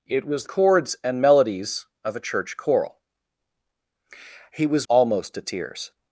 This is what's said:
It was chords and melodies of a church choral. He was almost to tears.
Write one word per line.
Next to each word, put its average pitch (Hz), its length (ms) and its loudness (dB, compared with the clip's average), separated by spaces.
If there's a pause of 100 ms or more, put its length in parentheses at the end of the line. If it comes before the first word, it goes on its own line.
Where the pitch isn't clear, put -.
It 131 180 -4
was 147 200 -6
chords 190 580 2
and 127 180 -4
melodies 117 680 4 (180)
of 107 100 -8
a 117 60 -10
church - 360 -8
choral. - 420 -2 (1500)
He 156 140 -2
was 147 220 -2
almost 117 460 2
to - 80 -10
tears. - 500 -10 (200)